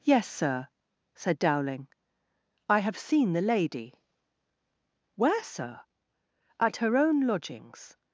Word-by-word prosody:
"Yes, 270 -8 +5
sir," 130 -4 -3 0.5
said 175 -4 -2
Dowling, 140 -4 0 0.8
"I 210 0 +5
have 215 +1 -3
seen 275 - +2
the 170 - 0
lady." 160 - -1 1.2
"Where, 450 +1 +2
sir?" - - -10 0.8
"At 230 -1 +2
her 230 +2 +1
own 290 -2 +4
lodgings." 200 -9 -6
205 Hz, 110 wpm, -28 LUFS, -, 1.2 s, Yes